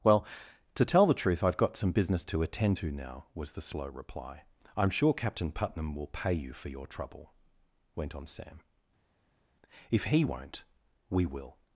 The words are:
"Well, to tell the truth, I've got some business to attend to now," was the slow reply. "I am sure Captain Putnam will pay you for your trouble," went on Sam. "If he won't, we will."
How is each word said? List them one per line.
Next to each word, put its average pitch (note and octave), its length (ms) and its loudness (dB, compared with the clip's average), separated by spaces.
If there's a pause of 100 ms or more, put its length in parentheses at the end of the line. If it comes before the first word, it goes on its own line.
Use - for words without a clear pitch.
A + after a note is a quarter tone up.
"Well, G#2+ 220 6 (500)
to B2+ 100 6
tell F#3 200 8
the E3 80 4
truth, F2+ 300 2
I've F#2 180 2
got - 160 2
some F#2+ 140 2
business F2+ 340 2
to - 160 -2
attend G2+ 360 0
to D2+ 160 -6
now," C2+ 320 -10 (100)
was D2+ 180 -8
the - 80 -8
slow C#2 280 -6
reply. C2 560 -12 (320)
"I G2+ 80 2
am F#2 60 4
sure D3+ 220 2
Captain F#2 380 -4
Putnam D#2 460 -6
will D2 100 -8
pay - 280 -2
you C2+ 180 -6
for - 160 -12
your C2+ 180 -12
trouble," - 460 -12 (640)
went D2+ 180 -6
on C#2 100 -12
Sam. - 360 -10 (1300)
"If A2+ 140 2
he D3+ 180 4
won't, C#2 420 -4 (460)
we F#2 160 2
will." C2+ 320 -10 (180)